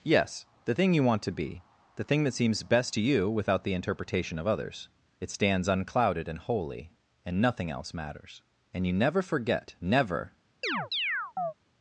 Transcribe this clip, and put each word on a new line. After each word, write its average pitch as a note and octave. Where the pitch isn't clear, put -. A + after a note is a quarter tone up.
"Yes; D3
the A#2+
thing F3+
you D3
want A#2
to G#2
be; D#2+
the -
thing D3
that C3+
seems A2+
best A#2+
to G#2+
you G#2+
without G#2
the G2
interpretation F#2
of E2
others. C#2
It -
stands F#2+
unclouded F#2+
and D#2+
holy; D#2+
and F2+
nothing A2
else C2
matters." -
"And F#2
you F2+
never C#3+
forget A#2
never!" F#2